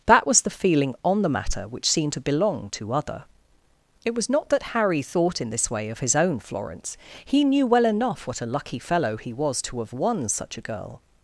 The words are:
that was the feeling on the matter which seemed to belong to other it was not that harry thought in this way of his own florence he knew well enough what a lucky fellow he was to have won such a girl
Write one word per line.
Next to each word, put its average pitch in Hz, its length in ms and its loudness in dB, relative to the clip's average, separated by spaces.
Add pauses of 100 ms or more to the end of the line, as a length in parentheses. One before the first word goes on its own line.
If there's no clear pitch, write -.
that 233 200 8
was - 160 4
the 208 80 -4
feeling 143 540 2
on 196 180 2
the 180 80 2
matter 98 380 -2
which - 220 -4
seemed 151 240 0
to 127 80 -8
belong 143 500 -2
to 110 220 -6
other 117 300 -4 (840)
it 233 100 -2
was 233 140 -2
not 285 200 0
that 277 140 2
harry 190 380 0
thought 175 400 0
in 117 80 -4
this 117 200 0
way 107 200 -4
of 113 100 -8
his 131 160 0
own 160 240 2
florence - 560 -8 (300)
he 285 180 2
knew 277 240 4
well 240 180 6
enough 220 400 0
what - 160 -8
a 127 40 -4
lucky 127 340 -4
fellow 127 380 0
he 120 160 -10
was 139 300 -2
to 120 160 -6
have 107 120 -6
won 151 380 -2
such - 280 -6
a - 40 -12
girl 98 400 -10 (220)